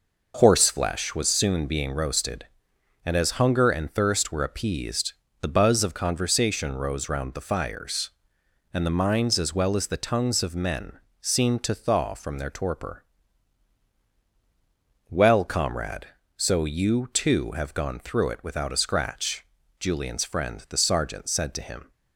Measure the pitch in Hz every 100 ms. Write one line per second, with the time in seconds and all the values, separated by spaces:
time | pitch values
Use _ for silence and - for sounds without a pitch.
0 | _ _ _ - 117 90 - 69 58 -
1 | - 80 71 - 104 87 71 76 69 69
2 | 76 - - 60 - _ _ _ _ _
3 | 87 85 82 - 127 123 123 78 78 -
4 | 101 101 - 78 69 - 110 80 58 -
5 | - - _ _ 80 82 107 113 101 -
6 | 90 85 90 - 113 - 73 65 69 69
7 | 67 71 65 73 - 98 65 - - -
8 | - _ _ _ _ _ _ 92 85 87
9 | 95 110 117 110 78 90 92 101 - 82
10 | - 120 123 117 92 87 90 80 - -
11 | _ _ - - 123 120 - 107 - 101
12 | 101 98 - 69 69 - 92 80 - 85
13 | _ _ _ _ _ _ _ _ _ _
14 | _ _ _ _ _ _ _ _ _ _
15 | _ 85 107 113 87 92 69 60 53 50
16 | - _ _ - - 90 78 78 98 117
17 | 127 - 156 101 58 78 73 - 73 62
18 | - 120 76 58 85 76 69 62 - 90
19 | 62 - - - _ _ _ _ 92 78
20 | 65 58 - 87 64 55 - - - 85
21 | 73 50 - - 76 - - 60 - _
22 | _